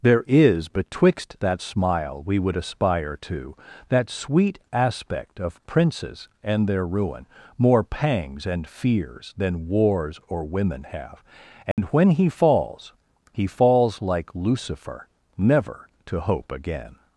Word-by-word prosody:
There 120 -2 +6
is, 130 - +6
betwixt 100 - +1
that 90 -2 -1
smile 85 -8 -2
we 100 +6 -1
would 95 -1 -1
aspire 85 -4 -2
to, - - -10 0.4
That 125 -4 +3
sweet 185 +7 +1
aspect 125 -1 -2
of 85 -2 -8
princes, 160 -2 -1 0.2
and 105 0 0
their 95 -2 -1
ruin, 95 +1 -4 0.3
More 125 -3 +5
pangs 85 - -3
and 85 -4 -4
fears 100 - -3
than 90 -4 -3
wars 95 -5 +1
or 85 -2 -5
women 85 -4 -3
have: - - -13 0.4
And 105 - -2
when 175 - +5
he 180 +1 +4
falls, 155 -1 +1 0.4
he 100 - -2
falls 125 -1 +4
like 90 -3 -4
Lucifer, 115 +8 -4 0.3
Never - - +1 0.2
to - - -5
hope - - -3
again. - - -9
100 Hz, 135 wpm, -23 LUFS, 85-125 Hz, 0.4 s, There